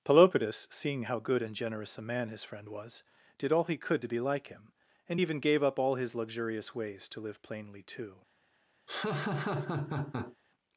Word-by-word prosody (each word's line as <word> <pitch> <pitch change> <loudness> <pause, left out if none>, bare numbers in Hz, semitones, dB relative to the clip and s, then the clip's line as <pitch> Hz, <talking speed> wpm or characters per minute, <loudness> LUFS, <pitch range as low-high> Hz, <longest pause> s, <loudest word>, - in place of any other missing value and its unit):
Pelopidas, 140 - +8
seeing 140 -5 -2
how 120 0 -1
good 125 +2 +2
and 110 -1 -5
generous 110 -1 -4
a - - -9
man 120 +1 -2
his 110 -1 -7
friend 105 0 -12
was, 105 +3 -9 0.3
did 140 +1 -1
all 165 +1 +6
he 165 -1 -1
could 155 +1 0
to 120 - -6
be 120 0 -1
like 140 +2 0
him, 105 +2 -19 0.4
and 175 +1 0
even 160 -5 +2
gave 150 +1 +5
up 135 -1 +3
all 130 +1 +4
his 125 -2 -3
luxurious 115 -1 -4
ways 105 -5 -6
to - - -10
live 105 -1 -9
plainly 105 -2 -11
too. 95 +1 -10
115 Hz, 175 wpm, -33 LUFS, 110-140 Hz, 0.4 s, Pelopidas